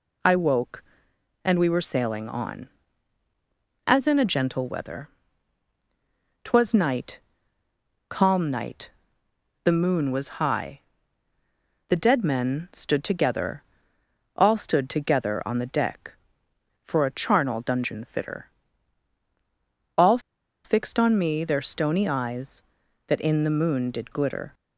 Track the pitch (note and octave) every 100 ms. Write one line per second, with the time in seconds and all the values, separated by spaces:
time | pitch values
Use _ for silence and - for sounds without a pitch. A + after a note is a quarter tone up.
0 | _ _ F#3 F3+ E3 B2+ B2 - _ _
1 | _ _ _ _ F#3+ F3 F3 E3+ F3 C3
2 | A#2 G#2+ A2 B2 A2 G#1+ - _ _ _
3 | _ _ _ _ _ _ _ _ - C4+
4 | D4+ C#4+ A#3 C#3+ C3 - B2+ - - F2
5 | D3 _ _ _ _ _ _ _ _ _
6 | _ _ _ _ - A#3+ A#3 G#3+ D#3 B2+
7 | - - _ _ _ _ _ _ _ _
8 | _ - F#3+ F#3+ D#3+ B2+ A#2+ - - _
9 | _ _ _ _ _ _ - E3+ F3 F3+
10 | C#3 C3 C3+ - D3 G#2+ - C#3+ _ _
11 | _ _ _ _ _ _ _ _ _ E3+
12 | A3+ C4 F3+ C3 B2+ C#3+ E3+ - - D3
13 | - F3+ C3+ A2+ F2+ - _ _ _ _
14 | _ _ _ - G3+ A3 - D3+ C3 D#3
15 | - C#3 G#2 G#2 - A#2+ B2 D3+ A2+ -
16 | - _ _ _ _ _ _ _ - D#3+
17 | C#3 - - G3 C3+ A2+ A#2 B2 A#2+ G#2+
18 | A#2 - - - - _ _ _ _ _
19 | _ _ _ _ _ _ _ _ _ -
20 | F3+ A#3+ - _ _ _ _ A3 - -
21 | A#3 G#3+ E3+ D#3 D#3+ C#3+ - - D3+ F3
22 | G3 C#3 A#2+ B2 C3 - _ _ _ _
23 | - D3+ D#3 D#3 D3+ D3+ E3 C3+ B2 A#2+
24 | A2+ - C#3+ - - _ _